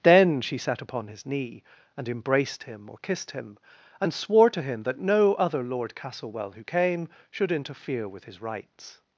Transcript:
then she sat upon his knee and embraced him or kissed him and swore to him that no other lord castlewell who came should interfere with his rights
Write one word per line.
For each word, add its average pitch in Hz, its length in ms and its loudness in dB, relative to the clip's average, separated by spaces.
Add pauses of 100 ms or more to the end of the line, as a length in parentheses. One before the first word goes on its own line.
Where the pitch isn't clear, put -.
then 175 380 8
she 131 160 -6
sat 123 240 -4
upon 117 260 -8
his 104 180 -18
knee 131 360 -6 (360)
and 127 100 -8
embraced 135 560 0
him 107 260 -14
or 107 120 -16
kissed - 300 -6
him 113 260 -10 (420)
and 190 140 0
swore 220 360 6
to 185 120 -4
him 127 220 -4
that 123 160 -4
no 202 360 4
other 160 280 0
lord 123 300 -4
castlewell 110 580 -10
who 110 120 -18
came 175 480 0 (220)
should 185 200 -2
interfere 139 560 -4
with 98 180 -12
his 92 160 -16
rights - 580 -10 (200)